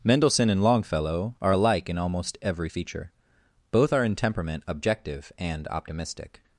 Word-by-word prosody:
Mendelssohn 125 -1 +5
and 100 -1 +2
Longfellow 95 -3 +1
are 95 -1 +5
alike 100 +2 +3
in 85 - -3
almost 90 0 -3
every 85 -5 -3
feature. 85 +1 -8 0.6
Both 145 +6 +4
are 135 -3 +4
in 105 -4 0
temperament 85 -9 -3
objective 75 -4 -3
and 80 -4 -6
optimistic. 80 0 -8
95 Hz, 145 wpm, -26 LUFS, 80-110 Hz, 0.6 s, Mendelssohn